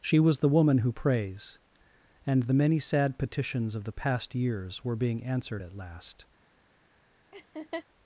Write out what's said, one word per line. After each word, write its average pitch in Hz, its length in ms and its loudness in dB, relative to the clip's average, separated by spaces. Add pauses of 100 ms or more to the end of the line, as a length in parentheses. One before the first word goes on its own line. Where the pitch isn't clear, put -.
She - 180 4
was 160 200 4
the 147 100 4
woman 147 300 6
who 117 120 2
prays, 107 680 -4 (640)
and 131 180 2
the 120 100 0
many 151 260 4
sad 139 380 0
petitions 120 580 -4
of 107 80 -6
the 107 80 -6
past - 440 -4
years 113 480 -4
were 120 120 -4
being 117 280 -2
answered 123 400 -4
at 90 140 -12
last. 87 500 -14 (1800)